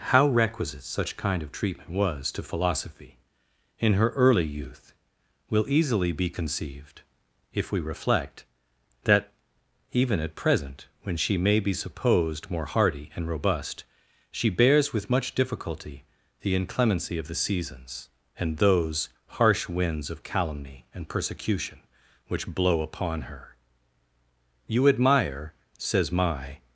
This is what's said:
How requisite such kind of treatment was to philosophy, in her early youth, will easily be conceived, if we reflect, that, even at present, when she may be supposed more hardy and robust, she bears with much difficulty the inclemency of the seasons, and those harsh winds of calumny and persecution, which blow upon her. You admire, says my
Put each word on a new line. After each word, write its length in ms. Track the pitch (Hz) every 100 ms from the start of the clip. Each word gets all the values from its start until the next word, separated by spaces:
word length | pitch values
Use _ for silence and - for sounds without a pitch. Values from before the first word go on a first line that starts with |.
How 220 | - 131 143
requisite 560 | 120 110 - 80 69
such 320 | - - 90
kind 260 | - 104 90
of 120 | 73
treatment 360 | - 101 87 -
was 440 | 90 98 71 67
to 100 | -
philosophy, 760 | 78 85 90 85 - - 69 _ _ _ _ _ _ _
in 140 | 113
her 160 | 98 113
early 360 | - 127 104
youth, 480 | 78 73 67 - _ _ _ _ _ _ _
will 140 | 107 117
easily 420 | 143 147 110 90
be 180 | 82 90
conceived, 760 | - 78 - 73 67 73 - _ _ _ _ _
if 180 | 101 -
we 80 | 95
reflect, 640 | 76 80 - 101 71 - - _ _ _ _ _
that, 260 | 117 104 - _ _ _ _ _ _
even 260 | 123 127 95
at 160 | 80
present, 520 | - 156 117 69 69 - _
when 120 | 101
she 220 | 82 - 92
may 240 | 95 107
be 100 | 98
supposed 800 | 92 90 - 127 98 82 78 -
more 140 | 85
hardy 440 | 76 113 101 73 73
and 140 | - 82
robust, 560 | 78 98 78 71 - - _ _ _ _
she 180 | - 113
bears 420 | 90 123 147 139
with 180 | 110 -
much 240 | 123 -
difficulty 720 | - 123 104 - 78 78 71 _ _ _ _
the 140 | 101
inclemency 640 | 92 92 - 120 90 - 82
of 120 | 78
the 60 |
seasons, 720 | 80 - 95 85 65 65 - - _ _ -
and 200 | 82 78
those 500 | 101 92 80 78 - _ _
harsh 420 | - 113 101 -
winds 400 | 87 87 78 73
of 140 | 80
calumny 640 | - 101 82 73 69 67 _
and 140 | 92 80
persecution, 720 | 104 101 - - 98 - 73 _ _ _ _ _
which 260 | 87 -
blow 280 | 82 90 82
upon 420 | 78 - 87 80
her. 320 | 64 69 - _ _ _ _ _ _ _ _ _ _ _ -
You 220 | 113 139
admire, 640 | 113 127 139 82 69 78 _ _ _
says 340 | - 101 80
my 500 | 90 87 73 69 69 _